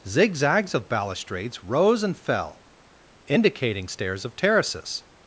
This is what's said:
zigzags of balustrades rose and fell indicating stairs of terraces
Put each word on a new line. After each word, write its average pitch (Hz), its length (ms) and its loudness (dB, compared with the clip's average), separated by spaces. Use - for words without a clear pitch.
zigzags 160 680 2
of 131 160 -2
balustrades 101 720 -4
rose 185 400 2
and 196 140 -2
fell 92 480 -4
indicating 120 640 2
stairs 95 400 -4
of 117 100 -8
terraces - 680 0